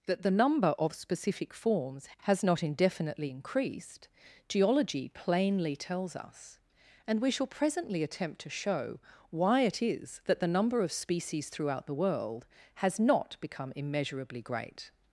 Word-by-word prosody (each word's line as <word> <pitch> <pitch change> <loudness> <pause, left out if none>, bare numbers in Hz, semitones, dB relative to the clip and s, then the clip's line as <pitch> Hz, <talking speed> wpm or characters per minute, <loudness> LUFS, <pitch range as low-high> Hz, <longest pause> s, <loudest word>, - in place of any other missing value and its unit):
That 185 0 -1
the 200 - +4
number 240 - +5
of 160 0 +1
specific 180 +2 -3
forms 140 - -1
has 200 -1 +2
not 175 -4 +4
indefinitely 155 -3 0
increased, 140 - -5 0.4
geology 200 - +3
plainly 180 -4 +1
tells 180 +1 -5
us; - - -14 0.4
and 220 -1 +1
we 265 +1 +3
shall 260 +2 0
presently 295 - -1
attempt 155 +3 -4
to 155 - -11
show 190 +3 -3 0.3
why 190 +11 +4
it 230 0 +1
is 230 - -3
that 185 - +2
the 180 - +1
number 215 +7 +3
of 175 - -2
species 165 -4 -2
throughout 145 -3 -3
the 145 0 -6
world 125 - -1 0.3
has 190 -2 +1
not 235 +7 +4
become 135 -4 -8
immeasurably 140 -3 -4
great. - - -7
180 Hz, 145 wpm, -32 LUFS, 150-205 Hz, 0.4 s, number